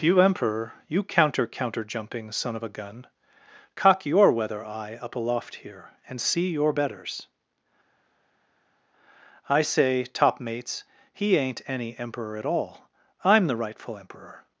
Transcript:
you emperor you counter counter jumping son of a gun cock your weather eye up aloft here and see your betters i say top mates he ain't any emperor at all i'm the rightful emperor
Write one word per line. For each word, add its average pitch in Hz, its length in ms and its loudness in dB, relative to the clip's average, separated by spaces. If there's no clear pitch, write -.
you 185 160 6
emperor 113 540 2
you 180 160 -2
counter 151 420 2
counter 117 380 -6
jumping 110 480 -8
son 113 240 -6
of 110 80 -6
a 113 60 -8
gun 104 360 -12
cock 190 300 4
your 170 260 6
weather 110 340 -2
eye 107 340 -10
up - 160 -10
aloft 120 420 -2
here 95 340 -16
and 127 100 -8
see 175 300 -2
your 151 240 0
betters 127 560 -4
i 147 120 4
say 131 440 2
top 127 340 2
mates 117 460 -8
he 202 220 2
ain't 131 320 0
any 120 320 -6
emperor 113 380 -8
at 113 80 -8
all 143 420 -4
i'm 196 220 6
the 123 100 0
rightful 110 400 -6
emperor 98 480 -18